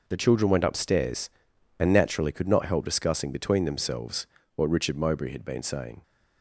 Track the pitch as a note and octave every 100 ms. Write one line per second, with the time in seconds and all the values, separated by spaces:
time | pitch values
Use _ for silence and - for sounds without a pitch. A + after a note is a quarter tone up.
0 | _ F2+ - A#2 G#2 F#2 E2+ - - F#2
1 | B1+ A#1+ - _ _ _ _ _ E2+ G2+
2 | - - D2+ - F2 G#2 D#2 E2 C#2+ -
3 | E2+ D#2+ C#2+ C2 - G2 D#2+ C#2+ - A#1+
4 | A#1 - - _ _ - D#2 E2 - C#2+
5 | D#2+ D2+ C2+ C2 C2+ B1+ A#1+ C#2+ A#1+ B1+
6 | _ _ _ _